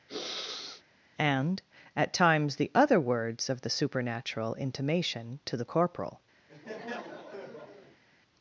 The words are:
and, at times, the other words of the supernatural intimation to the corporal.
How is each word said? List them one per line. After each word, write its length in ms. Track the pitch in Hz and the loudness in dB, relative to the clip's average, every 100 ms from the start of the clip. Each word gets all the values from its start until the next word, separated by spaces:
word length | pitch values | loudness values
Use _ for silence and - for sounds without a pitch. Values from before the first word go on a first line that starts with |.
| _ - - - - - - - _ _ _ - | _ -10 -8 -8 -8 -10 -12 -16 _ _ _ 0
and, 440 | 147 135 147 190 _ - - | 2 2 2 -2 _ -20 -6
at 180 | - - | 0 0
times, 440 | - 175 156 147 - | 6 6 6 4 0
the 140 | 147 | 2
other 260 | - 294 214 | 4 6 6
words 480 | 123 120 113 117 - | 4 0 0 -4 -4
of 140 | 127 | -4
the 80 | - | -4
supernatural 840 | - 143 131 123 117 - - 113 | -2 0 0 -2 -4 -6 -4 -4
intimation 840 | 117 135 123 139 170 165 - 117 135 - | -2 -4 -2 0 0 0 -4 -8 -10 -6
to 100 | 120 | -6
the 80 | |
corporal. 560 | 120 165 175 - 92 - _ _ _ - 220 220 233 233 - - - 202 - 151 - - - _ _ _ _ _ | -2 2 0 0 -8 -10 _ _ _ -20 -14 -12 -8 -10 -10 -14 -14 -14 -14 -16 -18 -20 -20 _ _ _ _ _